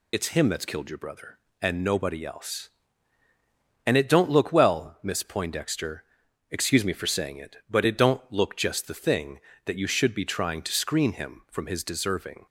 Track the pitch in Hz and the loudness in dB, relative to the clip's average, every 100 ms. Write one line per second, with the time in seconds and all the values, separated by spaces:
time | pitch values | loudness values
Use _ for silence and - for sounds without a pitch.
0 | _ 110 - 165 139 82 - 78 71 73 | _ -4 0 2 2 2 -6 -8 -8 -10
1 | 73 76 - - _ _ 95 87 95 101 | -10 -12 -18 -20 _ _ -2 0 0 0
2 | 92 82 76 - - - - _ _ _ | -2 -6 -10 -10 -12 -12 -12 _ _ _
3 | _ _ _ _ _ _ _ _ - 131 | _ _ _ _ _ _ _ _ 2 4
4 | 135 160 175 147 - 160 117 80 78 - | 6 4 6 4 6 6 6 4 -6 -10
5 | 98 90 - 104 85 80 - - 80 78 | -6 -6 -4 -6 -4 -6 -8 -8 -8 -10
6 | _ _ _ _ _ - - 131 101 82 | _ _ _ _ _ -4 4 4 4 -4
7 | - - 73 69 69 - _ 110 110 113 | -4 -4 -6 -10 -18 -20 _ 2 2 4
8 | 127 131 _ 101 95 - 95 - - - | 4 4 _ 0 0 0 -4 -4 -8 -6
9 | - 104 71 69 - - - 92 98 - | 0 0 -2 -16 -20 -12 -8 -4 -2 0
10 | 131 101 90 - 90 82 - - - 156 | 0 0 -6 -4 -4 -4 -4 -4 -2 0
11 | 139 87 69 - _ - 80 90 - 85 | 0 -2 -10 -12 _ -10 -6 -8 -6 -6
12 | 101 92 76 - _ | -4 -4 -6 -18 _